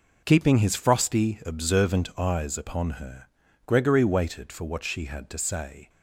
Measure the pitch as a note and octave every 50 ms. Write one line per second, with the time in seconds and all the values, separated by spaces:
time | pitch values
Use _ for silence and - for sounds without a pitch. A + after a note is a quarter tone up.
0 | _ _ _ _ _ - D#3 D#3+ - D3 C3+ A#2 G#2+ F#2+ - - - B2 B2 A#2+
1 | - - - A2 G#2+ A2 G#2+ - - E2+ D#2+ D#2 D#2+ D#2+ F#2+ G2 G2 F2+ F#2+ F#2
2 | F2 - - - F2+ F#2 F2+ E2 D2+ C#2+ C#2 - - - - E2+ E2+ E2+ D2+ -
3 | C#2+ B1+ B1+ C2 - _ _ _ _ _ _ _ _ - A#2 B2+ B2+ C#3+ C#3 C3+
4 | B2+ G2+ F2+ F#2 F2 E2 - - B1+ - - - F2+ D#2 D#2+ E2 - - - -
5 | D#2 D2 C#2+ C#2+ C2 _ - D#2 - - G2 E2 D2 C#2 C#2+ D2 D2 _ _ _